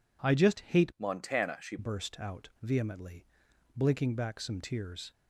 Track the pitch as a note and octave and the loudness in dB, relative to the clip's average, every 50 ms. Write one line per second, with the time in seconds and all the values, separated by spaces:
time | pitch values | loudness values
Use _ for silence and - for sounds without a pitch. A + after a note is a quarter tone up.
0 | _ _ _ _ - C3+ C#3 C#3 F3+ G#3 G3+ - - - - F3 F3 - - _ | _ _ _ _ 2 4 6 8 6 6 6 2 -8 4 6 6 6 6 0 _
1 | G#2+ G2+ F#2+ G2 - - C3 B2 G#2 F2+ D#2+ - - - G#2+ G2+ G2+ A2+ G#2+ F#2+ | -2 -2 -2 -4 -4 -2 0 0 0 0 -2 -8 -8 -10 -8 -6 -4 -4 -4 -4
2 | - - - - G#2+ G2+ F#2 - - - _ _ - A2+ C3 B2+ A2+ G#2+ G2 F#2 | -6 -8 -10 -8 -8 -8 -8 -10 -14 -20 _ _ -4 0 0 0 0 -2 -6 -8
3 | F2+ F2+ F2 F2 _ _ _ _ _ _ _ _ _ _ _ A#2+ C3 C#3+ C#3 - | -12 -14 -14 -18 _ _ _ _ _ _ _ _ _ _ _ 0 2 2 2 2
4 | C#3+ B2+ A#2 A#2 A#2+ A2+ A2 - - - G#2+ F#2 - - B2+ A2+ G2+ F2+ F2+ F2+ | 0 0 0 -2 -4 -4 -6 -8 -8 -6 -6 -6 -6 -6 -6 -6 -6 -8 -10 -12
5 | - - _ _ _ | -14 -16 _ _ _